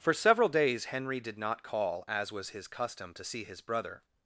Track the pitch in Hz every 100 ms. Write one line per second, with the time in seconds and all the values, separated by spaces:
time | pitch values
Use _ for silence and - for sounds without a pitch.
0 | - 151 214 226 214 156 143 117 - 131
1 | 131 131 113 104 107 113 - 107 95 87
2 | 90 107 104 104 95 104 92 - 120 -
3 | 90 85 - 117 104 92 - 113 92 -
4 | _ _